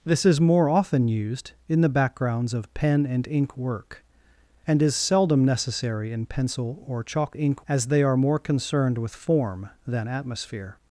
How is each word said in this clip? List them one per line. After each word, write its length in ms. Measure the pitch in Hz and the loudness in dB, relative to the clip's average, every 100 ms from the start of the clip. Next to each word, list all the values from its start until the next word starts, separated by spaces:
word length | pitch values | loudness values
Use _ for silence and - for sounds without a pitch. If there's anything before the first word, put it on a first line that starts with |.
This 220 | 165 165 | 0 2
is 160 | 190 151 | 4 4
more 260 | 165 175 147 | 4 4 4
often 400 | 170 190 139 117 | 2 2 0 2
used 440 | 110 104 127 - _ - | 0 -4 -8 -12 _ -2
in 140 | 160 | 2
the 80 | 165 | 2
backgrounds 640 | 135 131 - 123 117 120 | 2 0 0 -2 -2 -2
of 180 | 120 107 | -4 -6
pen 320 | - 151 147 | -2 2 2
and 220 | 143 127 127 | 2 -2 -2
ink 280 | 147 139 | -2 -2
work 480 | - 127 110 - - _ _ _ _ _ _ | -4 -6 -6 -10 -20 _ _ _ _ _ _
and 160 | - 151 | 0 2
is 140 | 151 | 2
seldom 500 | - - 190 190 143 | 0 0 2 4 4
necessary 680 | 131 127 - - 120 110 110 | 4 2 -4 -4 -4 -4 -6
in 140 | 117 | -6
pencil 580 | 113 - 127 - 117 - - | -6 -4 -4 -4 -6 -8 -8
or 160 | 120 | -8
chalk 340 | 113 156 147 | -4 -4 -4
ink, 280 | 143 147 139 - | -2 -2 -2 -2
as 200 | 143 123 | -2 2
they 160 | 147 | 2
are 140 | 139 131 | 4 2
more 200 | 139 151 | 2 0
concerned 600 | - 139 - 147 131 117 | 0 -2 0 0 0 -2
with 160 | 113 | -6
form 540 | - - 160 117 92 98 _ - | -8 0 0 0 -8 -12 _ -6
than 200 | 120 110 | -6 -4
atmosphere. 720 | 131 131 113 - 107 95 - _ | -8 -8 -10 -10 -10 -12 -16 _